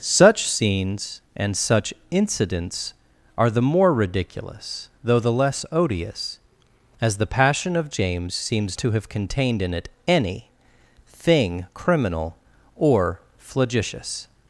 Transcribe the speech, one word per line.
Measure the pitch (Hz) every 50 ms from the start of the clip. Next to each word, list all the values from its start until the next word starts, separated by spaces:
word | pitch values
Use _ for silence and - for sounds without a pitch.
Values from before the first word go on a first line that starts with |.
| -
Such | - - - 180 214 220 - - -
scenes, | - - 113 104 98 95 92 95 98 101 - - - - _ _ _
and | - 101 101 98
such | - - - 120 107 - - - _ _ _
incidents, | 170 185 214 208 - - 110 85 92 85 87 98 - - - - - _ _ _ _ _ _ _ _
are | - 113 120
the | 107 120
more | 123 135 156 180 196 185 151
ridiculous, | 113 104 90 92 95 90 _ - - - 85 - - - - - - - - _ _ -
though | 113 120 120
the | 110 120
less | 117 123 135 139 131 - - -
odious, | 160 160 175 151 104 87 73 - - - - - - _ _ _ _ _ _ _ _ _ _ _ _ _
as | 117 113 101
the | 98 107
passion | - - 131 131 135 143 - - 185 175
of | 170 156 147
James | - - 101 90 90 87 87 90 -
seems | - - - 117 107 104 95 90 -
to | - 123
have | 107 110 -
contained | - - 107 101 92 - 139 131 127 117 101
in | 95 87 87
it | 85 - - _ _ _ -
any | 180 165 113 90 95 117 - _ _ _ _ _ _ _ _ _ _ - _ _ -
thing | - - 170 165 151 113 90 87 90 87 - _
criminal | - - - 180 156 123 95 85 80 80 82 - _ _ _ _ _ _ _ _
or | - 160 151 127 101 90 87 92 - _ _ _ _
flagitious. | - - - 135 131 117 123 113 101 - - - - - - - - _ _ _ _